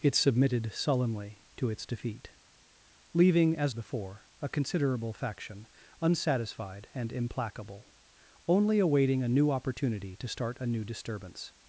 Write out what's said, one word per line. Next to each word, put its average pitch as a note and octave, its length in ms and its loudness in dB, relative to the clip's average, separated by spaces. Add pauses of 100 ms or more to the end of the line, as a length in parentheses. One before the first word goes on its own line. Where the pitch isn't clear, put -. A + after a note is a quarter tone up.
It C#3+ 140 2
submitted A#2+ 580 2
sullenly A2+ 680 -2 (140)
to B2+ 120 -2
its A2 160 -6
defeat; A2+ 460 -8 (840)
leaving, E3+ 440 6
as D3 180 -2
before, G#2+ 540 -8 (140)
a C#3+ 100 -4
considerable C3+ 600 -2
faction G#2 560 -8 (360)
unsatisfied A#2 920 -2
and A#2 180 -4
implacable, A2+ 760 -6 (600)
only G#3 300 4
awaiting C#3 460 4
a B2 60 0
new C#3+ 200 4
opportunity A#2 680 -2
to B2 100 -8
start A#2+ 340 -6
a B2+ 60 -2
new A#2 180 0
disturbance. G2+ 680 -10 (160)